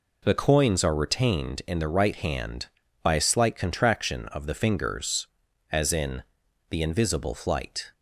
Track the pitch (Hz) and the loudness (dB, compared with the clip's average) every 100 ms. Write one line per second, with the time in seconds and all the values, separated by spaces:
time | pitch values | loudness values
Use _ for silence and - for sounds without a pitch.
0 | _ _ - 98 - 143 135 90 87 76 | _ _ 0 2 6 6 6 4 2 2
1 | 76 - 127 85 65 67 - 85 78 87 | 0 0 0 0 -4 -8 -4 -2 0 2
2 | 104 - 87 67 55 60 - _ _ _ | 0 0 -4 -4 -6 -10 -12 _ _ _
3 | 85 78 - - 117 - 92 - 120 104 | 0 2 2 2 2 0 -6 2 2 2
4 | - 65 55 - 71 73 110 101 60 50 | -4 -6 -8 -8 -6 0 0 0 -2 -4
5 | - - - _ _ _ _ 78 73 82 | -6 -6 -8 _ _ _ _ -2 0 0
6 | 69 65 - _ _ _ _ 82 80 82 | -2 -6 -12 _ _ _ _ -4 -2 0
7 | 110 78 69 - - 71 - - - _ | 0 -2 -4 -6 -2 -4 -4 -12 -14 _